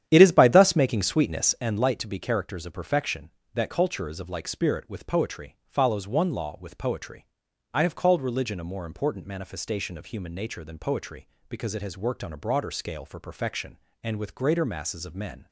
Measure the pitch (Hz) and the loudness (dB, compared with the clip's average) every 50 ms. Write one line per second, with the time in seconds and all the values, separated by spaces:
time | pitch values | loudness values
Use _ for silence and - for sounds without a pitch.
0 | _ _ 156 165 190 180 - - 131 123 123 185 196 - - 160 139 123 127 107 | _ _ 10 10 10 10 12 8 8 10 10 8 8 8 6 2 2 4 2 0
1 | 95 - - 160 147 90 80 - - - - _ 123 117 107 101 120 135 113 - | 0 0 2 2 2 2 0 -2 0 -2 -2 _ -2 -2 0 2 0 0 0 -2
2 | 123 107 98 92 - - 117 101 90 - 101 87 82 87 - 92 85 - 143 143 | -6 -6 -6 -6 -2 -2 -2 -2 -2 -4 -10 -10 -10 -10 -10 -10 -4 -2 -2 -2
3 | 131 - - 80 78 80 _ _ _ _ _ 120 113 - - - 185 180 - - | -2 -4 -8 -8 -10 -18 _ _ _ _ _ -4 -4 -2 0 0 0 0 0 -6
4 | 90 76 78 87 90 87 90 85 - - - _ 175 156 104 76 - - 101 - | -6 -6 -6 -8 -8 -6 -8 -8 -6 -8 -4 _ 0 0 0 -2 -6 -10 -12 -12
5 | - - - 175 131 - - - 76 69 _ _ _ _ _ 143 135 123 110 101 | -6 -2 0 0 0 -2 -4 -14 -14 -16 _ _ _ _ _ 2 2 2 2 -2
6 | 95 101 110 151 190 185 131 90 78 76 - - 90 - - - - 131 104 78 | -4 -2 0 0 0 0 -2 -4 -6 -6 -8 -10 -14 -14 -12 -6 -4 -4 -4 -4
7 | - - - - _ _ _ _ _ _ _ _ _ _ - 131 160 175 - - | -8 -14 -16 -18 _ _ _ _ _ _ _ _ _ _ -2 -2 -2 -2 -2 0
8 | - 180 185 160 131 127 120 131 127 113 107 90 85 87 95 95 87 82 85 - | 2 2 2 4 0 -2 -2 -2 -2 -2 -4 -6 -6 -6 -6 -6 -8 -8 -6 -4
9 | 139 147 107 98 - 98 98 95 95 - - 87 - - 107 101 - - 90 78 | -4 -4 -4 -4 -10 -10 -8 -8 -8 -10 -10 -12 -6 -4 -4 -4 -4 -6 -8 -12
10 | 76 - - 107 90 85 85 90 107 110 - 87 80 80 82 80 - 143 143 104 | -10 -8 -8 -8 -6 -6 -6 -6 -8 -8 -8 -10 -10 -12 -12 -8 -4 -4 -4 -4
11 | - - 78 67 - _ _ _ _ _ - - - 107 98 107 104 98 85 92 | -6 -10 -14 -16 -18 _ _ _ _ _ -8 -6 -4 -4 -4 -4 -6 -6 -8 -4
12 | 101 120 127 - 113 87 78 73 - 107 127 143 120 85 - - - - 82 76 | -4 -4 -4 -4 -8 -8 -8 -6 -4 -2 -2 0 -2 -4 -8 -8 -8 -8 -8 -8
13 | 69 - - 80 - 85 78 - 117 113 - - - 69 60 _ _ _ _ _ | -10 -12 -14 -14 -12 -14 -8 -6 -6 -6 -4 -8 -10 -10 -16 _ _ _ _ _
14 | - 113 110 104 107 - - - 127 143 170 170 160 120 87 76 80 - - 85 | -6 -6 -4 -4 -6 -8 -6 -2 0 0 2 2 0 -2 -4 -6 -8 -8 -10 -10
15 | 82 87 80 95 104 90 65 65 62 _ | -12 -10 -8 -8 -8 -8 -10 -14 -18 _